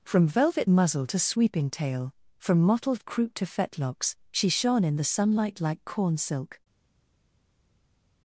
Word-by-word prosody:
From 180 -4 +4
velvet 290 - +1
muzzle 180 -7 +4
to 190 - -2
sweeping 180 -7 +2
tail, 130 -3 -5 0.2
from 170 -3 +3
mottled 235 +4 +1
croup 235 -1 -3
to 190 - -4
fetlocks, 160 -9 -3 0.2
she 195 -4 +2
shone 245 +4 +2
in 150 -3 0
the 155 - -2
sunlight 210 +2 0
like 155 0 -3
corn 180 -7 -2
silk. 145 -3 -5
185 Hz, 135 wpm, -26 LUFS, 155-215 Hz, 0.2 s, From